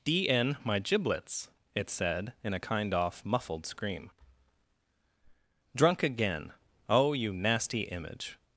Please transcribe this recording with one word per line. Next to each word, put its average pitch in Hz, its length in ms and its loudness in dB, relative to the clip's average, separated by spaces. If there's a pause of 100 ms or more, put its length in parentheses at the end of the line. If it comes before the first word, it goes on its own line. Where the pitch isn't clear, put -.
"D 175 240 2
n 127 360 4
my 107 160 2
giblets!" 117 680 0 (260)
it 101 140 -2
said, 90 440 -2 (100)
in 101 100 -2
a 90 60 -2
kind 104 360 -2
off 87 320 -2
muffled 101 400 -2
scream. 98 460 -8 (1600)
"Drunk 165 280 6
again! 110 500 -2 (340)
Oh, 135 260 4
you 110 200 -2
nasty 110 500 0
image!" - 540 -10 (180)